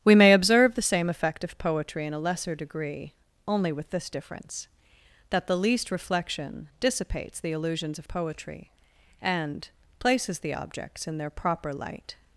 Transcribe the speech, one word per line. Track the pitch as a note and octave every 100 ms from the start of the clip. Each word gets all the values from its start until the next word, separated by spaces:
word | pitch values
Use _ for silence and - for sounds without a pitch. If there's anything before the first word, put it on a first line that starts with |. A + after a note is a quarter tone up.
We | -
may | G#3 G3+
observe | G3 F#3+ A#3 B3
the | A#3
same | - F3+ E3+
effect | E3+ D#3+ -
of | F3 -
poetry | F3 D#3 D3 D#3+ D3+
in |
a | D3+
lesser | E3 F3 -
degree; | D#3 D3+ D#3+ D3+ C#3+ D3 _ _ _ -
only | G#3 F3+
with | D3 D3+
this | F3+ -
difference, | C#3 - - - - - _ _ _ _ _ _
that | F#3
the | -
least | F3+ G#3 A#3+ -
reflection | F3+ - F3 - - C#3 - D#3 _
dissipates | B3+ - - - - -
the | E3
illusions | D#3 E3 E3 D#3+ D#3
of | -
poetry, | F3+ E3 D#3 - D#3 - _ _ _ _ _
and | F#3 F3 D3+ D3 - _ _ _
Places | B3 B3+ - E3+
the | D#3
objects | C3+ C#3+ - - - -
in | D#3
their | D3+
proper | - F3+ E3 D3+
light. | C#3 - - - - _